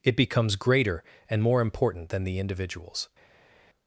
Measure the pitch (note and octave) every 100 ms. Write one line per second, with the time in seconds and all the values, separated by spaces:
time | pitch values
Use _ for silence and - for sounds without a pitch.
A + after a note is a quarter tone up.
0 | - A#2 B2 C3 A2+ G2 B2 C3 A2 E2
1 | - - _ G#2+ A2+ B2 A2+ - A#2+ E2+
2 | E2+ G2 F#2 F#2 G2 F#2+ F#2 F2 E2+ -
3 | - _ _ _ _ _ _ _